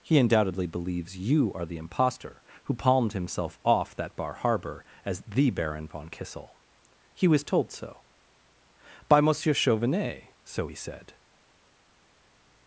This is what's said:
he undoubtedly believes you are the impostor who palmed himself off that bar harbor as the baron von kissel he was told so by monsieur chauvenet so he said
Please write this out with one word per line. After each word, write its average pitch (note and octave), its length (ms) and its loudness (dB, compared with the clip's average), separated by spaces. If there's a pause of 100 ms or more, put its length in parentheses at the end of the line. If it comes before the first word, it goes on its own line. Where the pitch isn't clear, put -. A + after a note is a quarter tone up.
he D#3+ 160 2
undoubtedly G#2 480 4
believes F2 500 -4
you A2 380 0
are F2 120 -4
the E2 120 -8
impostor - 680 -4 (200)
who - 100 -4
palmed B2+ 400 2
himself F2 500 -4
off G#2 320 2
that - 200 -8
bar D#2 180 -6
harbor F#2+ 500 -2 (220)
as G2 160 -4
the A#2 300 2
baron D#2 360 -4
von D#2 220 -10
kissel - 540 -14 (520)
he - 120 0
was D#3 160 6
told D#3 300 0
so - 300 -14 (1040)
by D3 120 8
monsieur D3+ 340 2
chauvenet A#2+ 800 -2 (100)
so - 240 -6
he D#2 100 -10
said - 380 -14 (1500)